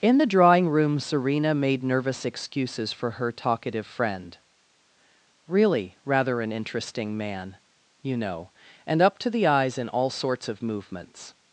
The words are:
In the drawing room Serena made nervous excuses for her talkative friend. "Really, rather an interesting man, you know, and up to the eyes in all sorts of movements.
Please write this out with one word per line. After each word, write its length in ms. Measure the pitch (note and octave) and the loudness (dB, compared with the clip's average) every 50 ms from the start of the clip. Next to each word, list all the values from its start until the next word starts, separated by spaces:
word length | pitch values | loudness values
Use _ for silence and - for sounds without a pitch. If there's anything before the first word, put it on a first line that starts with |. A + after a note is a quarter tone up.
In 160 | - G#3+ B3+ | 4 6 6
the 100 | C#4 D#4 | 6 4
drawing 440 | A3+ F#3+ F#3+ F3 F3 F3 F3+ F#3 E3 | 4 6 6 8 8 8 8 6 4
room 320 | D3 D#3 D3+ D3 D3 C#3+ | 4 2 2 2 0 -2
Serena 520 | - - D#3 C#3+ B2 C3+ C#3+ D3+ D3+ D#3 D#3 | -2 -2 -4 -2 0 0 0 0 0 0 0
made 300 | D3 C#3 C3+ C3+ B2+ B2+ | 0 2 0 0 0 0
nervous 400 | C3 B2+ C3 B2+ C3+ B2+ - - | -2 -2 0 0 -2 -6 -4 -6
excuses 680 | B2+ - - - - - C#3+ C3 B2 - - A2 G#2+ - | -8 -6 -8 -14 -8 -6 -6 -6 -4 -4 -6 -6 -8 -6
for 180 | - - A#2+ | -6 -6 -6
her 220 | G2 - A#2+ A#2 A2+ | -4 -4 -6 -6 -6
talkative 520 | - - B2+ A#2 A2+ - B2+ G#2 A2 G#2 | -4 -4 -4 -4 -2 -4 -8 -6 -6 -8
friend. 520 | - - - B2 G#2+ G2 F#2 F#2 E2+ D#2 _ _ _ _ _ _ _ _ _ _ _ _ _ _ _ _ _ _ _ _ _ _ | -8 -4 -4 -2 -2 -2 -6 -10 -16 -20 _ _ _ _ _ _ _ _ _ _ _ _ _ _ _ _ _ _ _ _ _ _
"Really, 520 | - E3+ G3+ G#3+ G#3 E3 A2+ F#2+ F#2 _ _ _ | -2 2 4 4 4 4 2 -2 -4 _ _ _
rather 340 | C3+ C#3 C3+ C3 B2+ B2 A#2 | 0 2 2 2 2 -2 -2
an 140 | A2+ A2 A2 | -2 -4 -4
interesting 640 | A2 G#2+ - - A#2 - - - - A2 G#2 G#2+ | -6 -6 -6 -6 -6 -8 -6 -8 -8 -6 -6 -6
man, 400 | G#2+ G#2+ G#2 G2 F#2 F#2 G2 G2 _ _ _ _ _ _ _ _ _ | -6 -6 -6 -8 -8 -10 -12 -16 _ _ _ _ _ _ _ _ _
you 140 | - C3+ B2+ | -6 -6 -4
know, 360 | A#2+ A2 G2 F2 E2 - - _ _ - - - _ _ | -2 -4 -4 -6 -8 -10 -16 _ _ -20 -20 -20 _ _
and 160 | - D#3 D#3+ | -2 2 4
up 180 | F3 G3 - _ | 4 4 2 _
to 100 | - B3 | -6 -4
the 160 | A3 A#3 G3+ | -2 2 2
eyes 320 | D#3 C#3+ C#3 C3+ C3 B2+ | 4 4 2 2 0 -2
in 120 | C3+ A#2+ A2+ | -6 -8 -4
all 200 | - A#2+ C3 C3 | -2 -2 -2 -2
sorts 380 | - - - C3 B2+ B2 - | -2 -4 -4 -4 -4 -4 -6
of 140 | - G#2+ G2 | -10 -8 -6
movements. 720 | A#2 A2+ G#2+ G2+ G2 _ F#2+ F2 D#2+ _ _ - - - _ _ _ _ | -6 -6 -6 -6 -8 _ -14 -14 -14 _ _ -20 -20 -20 _ _ _ _